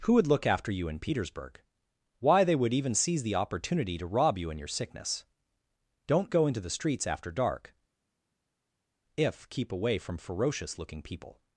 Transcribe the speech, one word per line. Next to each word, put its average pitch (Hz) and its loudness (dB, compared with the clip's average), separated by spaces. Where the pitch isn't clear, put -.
Who 226 4
would 226 6
look 143 4
after 104 2
you 90 -2
in 78 -4
Petersburg? 80 -6
Why 170 6
they 170 4
would 120 2
even 131 0
seize 170 0
the 110 -2
opportunity 92 -2
to 87 -6
rob 117 2
you 85 -4
in 78 -6
your 73 -10
sickness. - -8
Don't 175 2
go 160 4
into 117 -2
the 87 -8
streets - -2
after 85 -4
dark; 85 -2
if - -2
keep 123 -4
away 101 0
from 87 -6
ferocious - -4
looking 78 -10
people. - -14